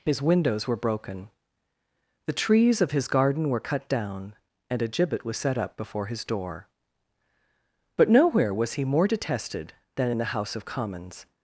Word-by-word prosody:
His 145 -2 0
windows 145 -9 +2
were 120 - +1
broken; 105 -3 -5 1.0
the - - -3
trees 225 0 +4
of 180 - +2
his 140 -3 0
garden 140 +3 +2
were 120 -3 0
cut 140 +3 -5
down; 100 -6 -5 0.3
and 125 -1 -2
a 115 - 0
gibbet 150 +5 -1
was 115 0 -5
set 135 -1 -1
up - - -4
before 105 -1 -6
his 115 +1 -6
door. 90 -6 -6 1.3
But - - +6
nowhere 245 - +6
was 115 +3 -2
he 140 -2 -2
more 150 +8 +3
detested 205 - -4 0.2
than 125 -2 0
in 120 - -1
the 115 - -1
House 105 -1 -4
of 110 - -8
Commons. 90 -8 -8
120 Hz, 175 wpm, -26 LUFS, 105-145 Hz, 1.3 s, But